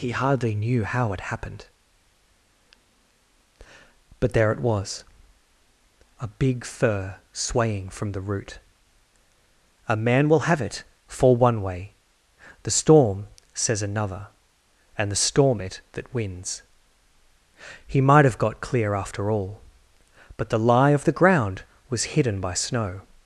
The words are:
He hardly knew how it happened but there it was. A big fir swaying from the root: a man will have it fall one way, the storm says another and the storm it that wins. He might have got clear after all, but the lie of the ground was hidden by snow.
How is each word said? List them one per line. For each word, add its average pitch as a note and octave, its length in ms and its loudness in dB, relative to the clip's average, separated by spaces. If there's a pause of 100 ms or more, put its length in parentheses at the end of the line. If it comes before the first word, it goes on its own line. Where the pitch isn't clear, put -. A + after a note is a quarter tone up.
He B2 100 -6
hardly A#2+ 440 0
knew A2+ 280 0
how A2+ 300 -2
it - 160 -10
happened G2+ 360 -12 (2500)
but - 140 -2
there A2 180 2
it - 80 -4
was. G#2 440 -4 (1160)
A B2 80 -10
big B2+ 380 -2
fir G2 520 -2 (140)
swaying G#2+ 580 -4
from G2+ 240 -8
the G2 80 -8
root: G2 400 -8 (1300)
a A2+ 80 0
man A#2+ 320 2
will D3+ 220 2
have E3 100 2
it - 260 -8 (200)
fall B2+ 300 4
one A#2+ 260 2
way, F#2+ 320 -8 (720)
the - 80 -6
storm G#2 560 4 (260)
says G#2+ 300 -4
another G2+ 460 -6 (680)
and G2+ 140 -2
the - 140 0
storm C3+ 360 2
it F#2 200 -12 (100)
that - 240 -14
wins. F#2+ 480 -8 (1200)
He - 160 0
might C#3+ 240 8
have B2 140 0
got A2+ 200 -2
clear G#2 360 -2
after G2+ 340 -6
all, G#2 320 -4 (760)
but - 140 -6
the A#2 80 0
lie B2 400 6
of - 80 -4
the D#3+ 120 2
ground C3+ 440 2 (300)
was - 260 -4
hidden A2+ 240 0
by F#2 140 -6
snow. G2 460 -4 (240)